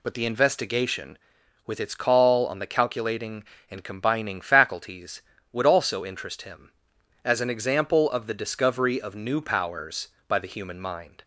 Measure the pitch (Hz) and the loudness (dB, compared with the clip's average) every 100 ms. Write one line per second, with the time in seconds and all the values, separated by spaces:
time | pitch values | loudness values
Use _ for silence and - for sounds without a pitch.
0 | - - 117 110 135 - 107 120 123 - | -6 -4 -4 4 2 2 -2 0 0 -4
1 | 69 78 _ _ _ _ - 110 104 - | -8 -18 _ _ _ _ -10 -6 -6 -2
2 | - 127 127 123 123 95 101 - 120 123 | 4 6 6 6 2 -4 -2 0 0 0
3 | 113 113 110 110 101 - _ 98 - 95 | -4 -4 -6 -10 -14 -20 _ -14 -12 -2
4 | 113 113 107 95 - 135 131 87 - 92 | 0 0 -4 -10 4 6 6 0 -10 -14
5 | 87 - _ _ _ 120 135 180 - 98 | -14 -18 _ _ _ 2 6 6 2 -6
6 | 95 95 92 - - 80 69 _ _ _ | -8 -10 -10 -12 -14 -18 -20 _ _ _
7 | _ _ 123 117 123 113 117 143 147 160 | _ _ -2 0 0 -2 0 0 4 4
8 | 156 123 110 104 107 - 131 123 127 123 | 4 0 -4 -6 -6 0 0 2 0 0
9 | 107 101 110 147 - 104 87 85 78 - | -6 -8 -4 -4 0 -2 -2 -6 -10 -10
10 | - _ _ 101 90 110 92 90 95 85 | -12 _ _ -2 -2 -10 -10 -8 -8 -8
11 | 82 - | -12 -20